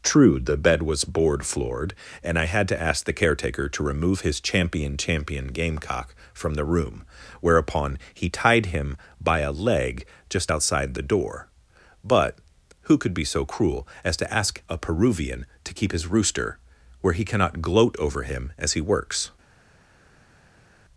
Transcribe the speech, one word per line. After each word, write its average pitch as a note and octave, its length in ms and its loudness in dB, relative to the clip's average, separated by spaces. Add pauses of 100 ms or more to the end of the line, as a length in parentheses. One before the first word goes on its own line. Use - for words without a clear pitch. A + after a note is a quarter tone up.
True, A2 360 8
the C#2+ 180 0
bed D#2+ 240 4
was D#2 240 -2
board D2 400 0
floored, B1 480 -4 (300)
and E2 160 0
I D#2+ 60 2
had F#2+ 240 0
to E2+ 120 -2
ask D#2+ 240 -2
the E2+ 80 -4
caretaker C#2 560 0
to - 140 -6
remove D2+ 380 0
his D#2 200 -2
champion E2 560 -2
champion D2 500 -4
gamecock C#2 680 -6 (180)
from D#2 220 -4
the D2 100 -4
room, D2+ 400 -2 (340)
whereupon D#2 600 2 (120)
he - 160 -4
tied A#2 400 2
him C#2+ 300 -4 (240)
by E2 180 2
a C#2+ 120 -2
leg D2 540 -2 (220)
just - 240 -2
outside C#2+ 440 -2
the C#2+ 100 -6
door, C#2+ 460 -2 (540)
but G2 340 2 (460)
who D3+ 140 6
could G#2 160 -2
be E2 120 -2
so C#2 200 -2
cruel C#2 420 -2 (180)
as F#2 120 2
to - 160 -4
ask G#2 360 -2
a E2 80 -4
Peruvian D#2+ 680 0 (200)
to - 100 -12
keep G2+ 200 -2
his D#2+ 140 -4
rooster E2+ 540 0 (400)
where F2+ 140 4
he G2 100 -2
cannot F2+ 380 0
gloat G2 360 4
over D2 260 -2
him C2 340 -8
as D#2+ 160 -2
he D#2+ 80 -2
works? - 500 -2 (1700)